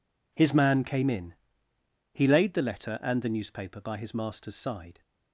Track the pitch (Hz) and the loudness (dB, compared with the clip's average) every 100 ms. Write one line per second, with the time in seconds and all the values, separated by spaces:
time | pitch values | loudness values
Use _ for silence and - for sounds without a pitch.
0 | _ _ _ - 156 147 139 135 123 135 | _ _ _ 2 4 6 4 2 0 0
1 | 135 107 87 - _ _ _ _ _ _ | 0 -2 -6 -16 _ _ _ _ _ _
2 | _ - 135 147 202 175 127 101 - 110 | _ 0 4 6 4 0 -4 -6 -8 -6
3 | 131 123 117 110 101 - 95 104 110 107 | -2 -2 0 -4 -6 -10 -12 -10 -10 -8
4 | 113 113 110 - - - 135 104 87 - | -8 -6 -6 -8 -12 -8 -8 -8 -12 -20
5 | _ _ _ | _ _ _